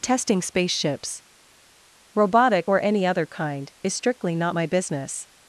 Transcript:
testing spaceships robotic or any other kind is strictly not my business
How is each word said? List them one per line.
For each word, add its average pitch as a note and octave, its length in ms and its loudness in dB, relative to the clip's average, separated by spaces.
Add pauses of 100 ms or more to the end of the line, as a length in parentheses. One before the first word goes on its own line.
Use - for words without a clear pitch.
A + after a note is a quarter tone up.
testing A#3+ 400 0
spaceships - 800 -4 (920)
robotic G#3 560 4
or G3 120 4
any G#3 240 2
other F3+ 220 0
kind C#3+ 560 -8
is F#3+ 140 -2
strictly F3+ 400 -2
not E3+ 200 -2
my E3+ 140 0
business D3+ 640 -4 (200)